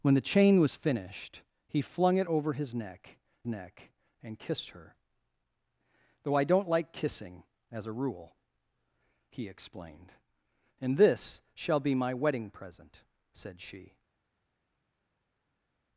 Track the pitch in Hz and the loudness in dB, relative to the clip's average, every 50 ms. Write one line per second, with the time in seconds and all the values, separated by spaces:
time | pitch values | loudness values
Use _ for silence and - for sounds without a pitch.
0 | - 143 139 135 - - - 202 196 202 196 185 160 135 - - - 160 131 107 | 6 6 4 4 2 4 6 6 8 8 8 6 6 4 0 -2 -2 -2 -2 -2
1 | 92 92 - - - - - - _ _ _ _ _ _ - 151 131 - - - | -6 -10 -14 -14 -16 -16 -18 -20 _ _ _ _ _ _ -4 -4 -4 -4 -2 2
2 | 180 180 185 190 190 175 165 151 147 156 135 127 147 123 113 120 110 95 90 - | 2 4 4 2 0 0 0 0 0 -2 -4 -4 -6 -6 -6 -6 -6 -6 -12 -16
3 | - - - _ _ _ _ _ _ 117 113 101 90 87 _ - - _ _ _ | -20 -20 -20 _ _ _ _ _ _ -8 -8 -8 -10 -14 _ -20 -20 _ _ _
4 | _ _ _ _ - 113 110 - - - 160 - - - - 87 82 87 _ _ | _ _ _ _ -14 -14 -14 -12 -6 -6 -6 -6 -8 -14 -16 -20 -20 -20 _ _
5 | _ _ _ _ _ _ _ _ _ _ _ _ _ _ _ _ _ _ _ _ | _ _ _ _ _ _ _ _ _ _ _ _ _ _ _ _ _ _ _ _
6 | _ _ _ _ _ 143 143 143 139 143 180 190 202 175 165 165 165 _ - - | _ _ _ _ _ 0 2 2 4 4 4 2 4 2 0 0 0 _ -8 -4
7 | - 147 - - 104 87 90 92 - _ _ _ _ _ 113 113 98 113 110 120 | -4 -4 -4 -6 -10 -12 -16 -18 -20 _ _ _ _ _ -12 -10 -8 -8 -6 -4
8 | 135 135 98 87 85 80 _ _ _ _ _ _ _ _ _ _ _ _ _ _ | -4 -4 -4 -6 -14 -20 _ _ _ _ _ _ _ _ _ _ _ _ _ _
9 | _ _ _ _ _ _ - - 117 98 95 - - - - 95 87 82 76 80 | _ _ _ _ _ _ -10 -10 -10 -10 -10 -16 -18 -16 -14 -14 -14 -14 -16 -20
10 | 87 - - _ _ _ _ _ _ _ _ _ _ _ _ _ 131 127 135 151 | -20 -20 -20 _ _ _ _ _ _ _ _ _ _ _ _ _ -2 -2 6 6
11 | 208 185 123 - - - - - _ _ _ - - - 156 147 135 143 135 127 | 6 6 6 2 -4 -10 -12 -14 _ _ _ -8 -2 0 0 2 2 0 0 0
12 | 127 127 131 123 139 156 139 120 110 98 - - 101 92 85 - 78 73 - - | 0 -2 -2 0 0 0 0 -2 -8 -10 -12 -14 -14 -14 -16 -18 -20 -20 -20 -20
13 | _ _ _ _ _ _ _ - - 101 90 87 - - - 98 90 90 _ _ | _ _ _ _ _ _ _ -14 -14 -14 -14 -14 -16 -16 -16 -16 -18 -20 _ _
14 | _ _ _ _ _ _ _ _ _ _ _ _ _ _ _ _ _ _ _ _ | _ _ _ _ _ _ _ _ _ _ _ _ _ _ _ _ _ _ _ _
15 | _ _ _ _ _ _ _ _ _ _ _ _ _ _ _ _ _ _ _ | _ _ _ _ _ _ _ _ _ _ _ _ _ _ _ _ _ _ _